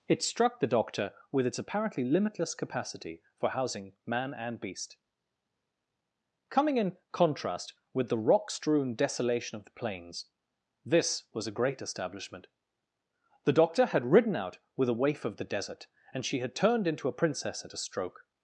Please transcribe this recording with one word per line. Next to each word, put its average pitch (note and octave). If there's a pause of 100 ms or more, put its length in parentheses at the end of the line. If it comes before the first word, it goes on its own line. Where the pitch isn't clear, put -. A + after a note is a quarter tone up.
It D#3
struck -
the C3+
doctor G#2+ (180)
with C3+
its B2
apparently G3+
limitless F#3
capacity - (140)
for A2
housing G#2+ (120)
man B2+
and A#2
beast. - (1500)
Coming C#4+
in G3 (140)
contrast C3 (180)
with B2+
the A#2+
rock F3
strewn C#3+
desolation A#2+
of G2+
the -
plains, F2 (580)
this D3
was G#2+
a G#2+
great C3
establishment; F#2+ (960)
the D3
doctor E3
had B2+
ridden G#3
out F#2 (160)
with C3
a A#2+
waif C#3
of G#2
the G2
desert G2 (280)
and B2+
she -
had B2
turned A3
into D#3
a -
princess C#3
at -
a -
stroke. - (180)